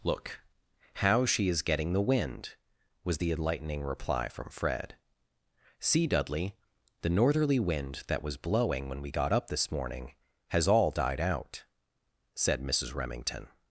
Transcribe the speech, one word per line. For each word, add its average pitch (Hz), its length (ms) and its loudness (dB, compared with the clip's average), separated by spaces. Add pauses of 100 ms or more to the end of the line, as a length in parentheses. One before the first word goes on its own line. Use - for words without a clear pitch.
Look, - 380 -4 (540)
how 107 300 2
she 104 220 2
is 85 140 0
getting 80 320 0
the 101 160 2
wind," 73 460 -2 (480)
was 85 160 0
the 85 120 0
enlightening 78 520 -2
reply 69 460 -2
from - 200 -10
Fred. - 460 -4 (840)
"See, 165 280 2
Dudley, 80 480 0 (460)
the 87 80 2
northerly 139 500 4
wind 73 480 -2
that 73 160 0
was 73 140 -2
blowing 82 520 0
when 69 140 -4
we 71 80 -6
got 71 200 2
up - 180 2
this - 220 -2
morning, 64 440 -4 (320)
has 82 200 2
all 101 220 6
died 67 300 0
out," 82 460 -4 (680)
said 65 300 0
Missus 64 300 -2
Remington. 60 560 -6 (200)